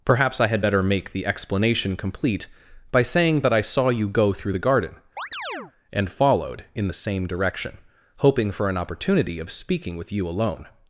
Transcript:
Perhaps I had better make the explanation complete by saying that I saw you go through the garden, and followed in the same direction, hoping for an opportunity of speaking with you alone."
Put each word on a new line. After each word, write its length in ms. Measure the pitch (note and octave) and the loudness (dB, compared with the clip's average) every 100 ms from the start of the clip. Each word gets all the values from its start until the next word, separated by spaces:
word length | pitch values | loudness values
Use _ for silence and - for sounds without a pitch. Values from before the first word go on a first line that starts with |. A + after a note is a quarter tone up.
Perhaps 360 | - A#2+ C3+ - | 2 2 2 2
I 60 | A2+ | 2
had 160 | A2 | 2
better 220 | G2+ G2 | 2 2
make 280 | F#2+ G2 - | 2 0 -2
the 160 | G2 F2+ | -6 -4
explanation 680 | - - G2 A2+ A2+ G2+ F#2 | -4 -2 0 2 2 -2 -4
complete 500 | F#2+ - B2+ F#2+ - - - - - | -6 -2 -2 -2 -6 -16 -20 -20 0
by 120 | B2+ | 0
saying 380 | A#2+ F3 E3 D#3 | 2 2 2 2
that 120 | B2+ | 4
I 80 | A2+ | 2
saw 280 | G#2 - B2+ | 2 0 2
you 200 | A#2+ G#2 | 2 0
go 240 | G#2+ G#2 | 4 2
through 200 | F#2+ G2+ | 2 -4
the 80 | F#2+ | -2
garden, 360 | A#2+ C3+ D#2+ - _ - - A#5 F5+ F#4+ F3+ _ _ | 2 2 0 -10 _ -12 -10 -8 -8 -10 -12 _ _
and 200 | G#2+ G2 | -4 -4
followed 540 | - C#3 G#2 C#2 A#1+ - | 2 4 4 0 -10 -12
in 140 | - G2 | -4 -4
the 80 | |
same 320 | - - F#2+ F2+ | -2 -4 -2 -2
direction, 520 | F2 F#2+ - - - - _ _ - | -2 -2 -2 -12 -12 -20 _ _ 2
hoping 340 | C#3+ C#3 G#2+ | 4 4 -2
for 180 | - G2+ | 0 0
an 80 | F#2 | 0
opportunity 600 | F2 - - F#3+ F#2+ E2 | -4 -4 0 2 0 -6
of 140 | E2+ | -6
speaking 440 | - - F2+ - E2+ | -8 -4 -4 -4 -8
with 160 | E2 | -6
you 160 | G2+ F2 | -4 -4
alone." 380 | F2+ A2 D2+ - _ | -2 -2 -4 -14 _